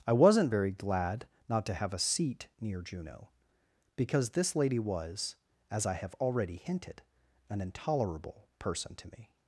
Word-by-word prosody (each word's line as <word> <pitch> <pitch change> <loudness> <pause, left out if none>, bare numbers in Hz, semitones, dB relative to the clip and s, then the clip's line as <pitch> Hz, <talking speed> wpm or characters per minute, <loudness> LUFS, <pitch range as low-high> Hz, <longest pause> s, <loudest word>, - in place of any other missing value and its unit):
I 115 - +5
wasn't 185 - +9
very 100 -3 +2
glad 95 +2 -2 0.2
not 110 -3 0
to - - -2
have 100 -3 -3
a - - -4
seat 135 - +1
near 100 -5 -5
Juno, 90 -3 -12 0.7
because 130 -1 +2
this 180 +1 +2
lady 135 -5 +3
was, 100 -2 -3 0.3
as 105 +1 0
I 95 - 0
have 85 - -8
already 120 -10 -1
hinted, 180 - -7 0.5
an 105 -1 -4
intolerable 100 - -3
person - - -4
to - - -15
me. - - -20
105 Hz, 160 wpm, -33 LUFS, 95-130 Hz, 0.7 s, wasn't